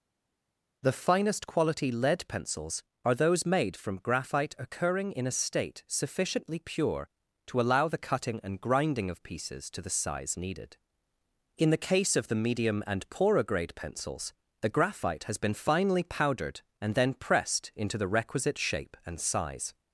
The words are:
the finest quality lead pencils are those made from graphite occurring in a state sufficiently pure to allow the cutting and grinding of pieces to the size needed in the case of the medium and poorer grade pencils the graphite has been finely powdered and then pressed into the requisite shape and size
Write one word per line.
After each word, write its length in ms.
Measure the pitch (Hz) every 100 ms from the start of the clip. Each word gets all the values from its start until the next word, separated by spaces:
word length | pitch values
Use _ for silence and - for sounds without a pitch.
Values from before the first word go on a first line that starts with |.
| _ _ _ _ _ _ _ _
the 120 | 131
finest 520 | - - 185 208 - -
quality 460 | - 160 - 135
lead 320 | 117 131 175 -
pencils 540 | 101 - - 78 - _ _
are 100 | 120
those 300 | 123 156 175
made 320 | 175 180 104 -
from 240 | - 95
graphite 560 | - 123 127 147 147 -
occurring 540 | 123 - 175 185 196
in 140 | 139 127
a 60 |
state 520 | - - 160 87 - _
sufficiently 720 | - 143 - 185 - - 165
pure 520 | - - 135 71 71 _ _ _ -
to 120 | 123
allow 300 | 120 131 160
the 140 | 156
cutting 360 | - 131 - 113
and 200 | 98 98
grinding 480 | 113 131 156 123 95
of 120 | 85
pieces 480 | - 80 - 65 -
to 100 | -
the 80 | -
size 480 | - - 69 69 -
needed 400 | 92 92 - - _ _ _ _ _ _ _ -
in 120 | 160
the 160 | 156 -
case 300 | 190 196 143
of 120 | -
the 140 | 110
medium 400 | 117 120 113 104 104
and 240 | 98 -
poorer 340 | - 196 190
grade 320 | 107 95 85 -
pencils 560 | 78 - - 64 - _ _ _
the 80 | 110
graphite 540 | 147 175 - 92 76
has 120 | - 104
been 160 | 107
finely 500 | 104 - 156 196 180
powdered 600 | 170 - 147 127 73 - _ _
and 140 | 104
then 180 | 107 127
pressed 600 | 127 - 170 - - - -
into 220 | 104 107
the 100 | 95
requisite 500 | 107 - 143 147 -
shape 380 | - 76 69 - -
and 140 | 82
size 540 | - 107 78 67 - _ _